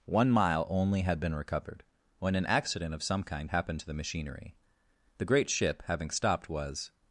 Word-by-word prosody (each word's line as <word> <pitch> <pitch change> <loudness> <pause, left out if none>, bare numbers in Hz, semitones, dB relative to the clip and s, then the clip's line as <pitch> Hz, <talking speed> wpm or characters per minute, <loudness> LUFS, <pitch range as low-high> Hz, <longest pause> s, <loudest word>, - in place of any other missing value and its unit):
One 120 +4 +5
mile 85 -8 +4
only 95 +1 +2
had 90 -3 0
been 80 -1 -2
recovered, 75 - -6 0.3
when 95 +1 0
an 95 -2 +1
accident 80 +1 +1
of 75 - -8
some 95 +2 0
kind 75 -4 -7
happened 85 -2 -1
to - - -12
the 75 -1 -7
machinery. 75 -3 -7 0.6
The - - -3
great - - +4
ship, - - +1
having 75 - -3
stopped, - - +1
was 75 -3 -5
85 Hz, 185 wpm, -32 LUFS, 75-95 Hz, 0.6 s, One